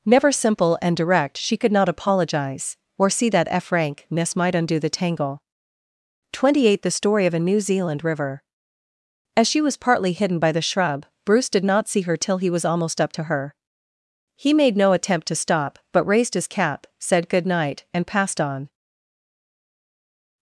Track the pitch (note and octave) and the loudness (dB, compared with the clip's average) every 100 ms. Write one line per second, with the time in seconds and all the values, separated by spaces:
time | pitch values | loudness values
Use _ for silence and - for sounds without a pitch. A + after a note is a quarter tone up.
0 | G#3+ B3 D4 - A3+ G#3+ E3+ E3+ F3 E3+ | 4 4 4 2 0 2 0 2 0 0
1 | E3 F#3 C#3 - - A3+ A3+ G3+ F#3 E3 | 2 2 0 -6 -4 -2 2 2 2 0
2 | G3+ F#3+ D#3+ D#3 C#3 C3+ - - _ - | -2 0 0 -2 -4 -8 -10 -12 _ -2
3 | G3 - A#3 G3 - F3+ - F3 D3+ C#3+ | 0 2 0 2 0 -2 -2 -2 -2 -6
4 | _ D#3+ E3 F3+ F3+ F3+ E3 D#3+ D3+ - | _ -4 -2 -2 0 0 0 -2 -2 -2
5 | F3+ E3 C#3+ C#3+ _ _ _ _ _ _ | -4 -2 -4 -6 _ _ _ _ _ _
6 | _ _ _ - C4 D4 A3+ G3+ F3+ - | _ _ _ 0 2 4 4 2 0 -2
7 | G3+ G#3+ F3+ E3 E3+ G#3+ G3 F#3+ F3 D3 | 0 2 0 0 0 0 0 -2 -2 -4
8 | D#3+ D3+ C#3+ C3+ _ _ _ _ _ _ | -4 -4 -6 -8 _ _ _ _ _ _
9 | _ _ _ - A3+ D4+ D4+ - B3 B3 | _ _ _ 0 2 2 -2 -2 0 0
10 | F#3 E3 G3+ E3+ D#3+ D#3+ D#3+ G3+ F3 C#3 | 0 -2 -2 0 0 0 -2 -2 -2 -4
11 | - _ - A3 C4 G3 F#3+ G3 G#3+ G#3 | -10 _ 2 2 2 0 2 0 0 -4
12 | F3+ D#3+ - F#3 F#3 E3+ E3+ E3+ E3 - | -2 -4 -2 -2 0 -2 -2 -2 -2 -2
13 | D#3 - D#3+ D3 C#3 _ _ _ _ _ | -2 -4 -4 -4 -4 _ _ _ _ _
14 | _ _ _ _ C#4 D4+ C#4 G3 G3 F3+ | _ _ _ _ 0 4 4 4 4 4
15 | - E3+ - D#3+ - E3 C#3 _ _ F3+ | 0 -2 -2 -6 0 0 0 _ _ 0
16 | E3 G#3+ A#3+ F#3+ - - E3 C#3 - _ | 2 2 2 -2 -4 -2 -2 -2 -12 _
17 | - F3+ E3+ F#3 F3 F3 D3 C#3 _ F3 | 0 0 2 -2 0 -2 -2 -6 _ -4
18 | F3 G#3 G3 - D3 C3+ C#3 _ _ _ | -2 -2 -2 -2 -4 -4 -10 _ _ _
19 | _ _ _ _ _ _ _ _ _ _ | _ _ _ _ _ _ _ _ _ _
20 | _ _ _ _ | _ _ _ _